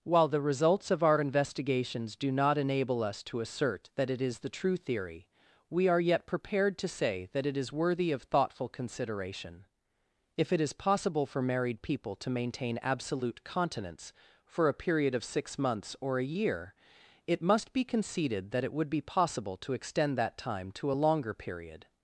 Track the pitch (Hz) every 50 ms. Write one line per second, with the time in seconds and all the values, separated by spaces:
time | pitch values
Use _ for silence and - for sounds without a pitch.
0 | _ 156 170 170 160 143 143 147 139 147 139 123 160 160 185 202 - - 196 151
1 | 165 156 151 151 147 139 127 143 143 - - - 135 139 131 127 123 - - 123
2 | 117 107 - _ 139 135 131 135 139 143 147 147 139 135 139 135 131 123 127 120
3 | 113 104 101 - - - - 117 113 - - - 151 127 98 87 - - _ -
4 | 135 123 131 120 131 127 117 - - 135 - - - 185 185 175 _ - 123 104
5 | 92 85 82 82 - _ _ _ _ _ _ _ _ _ 160 175 185 185 175 175
6 | 175 170 170 - - - - 165 - - 214 196 196 202 180 - - 175 - -
7 | 156 120 98 92 92 - - 139 131 143 135 139 131 110 139 151 165 175 180 165
8 | 180 170 143 123 - _ - 143 131 - - - 131 120 - - 127 117 - -
9 | 127 110 107 101 95 92 98 - - 87 85 87 101 _ _ _ _ _ _ _
10 | _ _ _ _ _ _ _ - 156 - 185 160 156 135 - - - 196 196 196
11 | - 196 151 151 143 - - 143 127 127 127 127 123 123 117 - - - 147 123
12 | - 113 98 _ - 131 127 123 120 123 - - 131 120 117 113 - 131 135 127
13 | - - 151 135 123 120 - - _ - - 185 175 165 - - 101 87 82 -
14 | - - _ _ - _ _ _ _ _ - - 165 147 127 - - 190 165 156
15 | 143 135 127 120 - - - 156 135 - - - 135 131 117 104 - - - -
16 | 131 139 131 127 131 135 156 196 220 175 98 85 87 92 _ _ _ - - -
17 | - - - _ _ - - - 160 180 208 220 - - _ 262 247 - - 226
18 | 196 - - 185 156 131 110 95 92 101 127 127 127 120 117 151 160 139 156 151
19 | - - - 190 175 160 - 131 104 98 95 - - - 131 110 - - - 165
20 | 151 147 139 120 113 107 - - - 127 107 95 92 95 - - - 143 135 139
21 | 151 156 160 156 123 110 101 - - - 90 87 85 82 80 82 - _ _ _